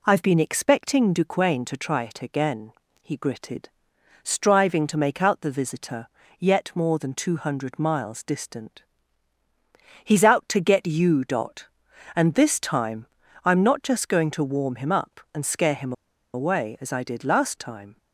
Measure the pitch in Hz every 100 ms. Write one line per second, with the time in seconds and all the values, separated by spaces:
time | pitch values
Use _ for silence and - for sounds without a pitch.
0 | - 202 196 170 156 - - 285 - 277
1 | 220 175 160 - 185 131 120 135 - 147
2 | 113 - 120 147 151 113 107 _ _ _
3 | - 147 143 117 - 120 - _ _ _
4 | _ _ - - 208 196 196 165 147 151
5 | 143 - 190 - 156 135 127 127 - 117
6 | 117 _ _ _ 180 190 - 175 165 160
7 | 135 135 - 165 151 139 131 - 156 156
8 | 107 117 - 143 - 117 110 - _ _
9 | _ _ _ _ _ _ _ _ _ -
10 | - 208 214 233 - 208 170 196 175 156
11 | 175 147 127 127 - - - _ _ -
12 | - - 165 151 294 - - 135 110 110
13 | 117 _ _ - 180 180 202 285 - 247
14 | - 180 156 151 139 139 135 117 139 185
15 | - - _ 151 143 - 165 139 135 123
16 | _ _ _ 127 151 185 110 - - 127
17 | 127 117 131 208 277 - - 110 101 -
18 | _